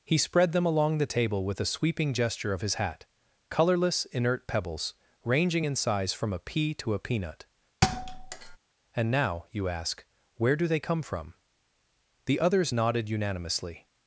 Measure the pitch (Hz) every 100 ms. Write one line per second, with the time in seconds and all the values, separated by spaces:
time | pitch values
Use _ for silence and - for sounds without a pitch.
0 | - 160 - 175 180 175 175 156 151 156
1 | 143 123 113 101 95 98 - - 160 160
2 | 151 123 117 - 107 95 104 - 98 80
3 | - _ _ _ _ - 170 180 180 -
4 | - 131 120 123 - 110 87 80 - -
5 | _ _ 113 135 180 165 151 135 - 101
6 | 95 - 110 92 - 156 151 151 - 101
7 | - 117 85 - - _ _ _ - -
8 | 740 - - - - - _ _ _ -
9 | 113 131 123 85 - 107 92 85 80 -
10 | - _ _ - 120 147 170 160 - 165
11 | - 87 80 - _ _ _ _ _ _
12 | _ _ - 139 175 190 170 117 113 117
13 | 107 107 101 92 85 - 87 80 _ _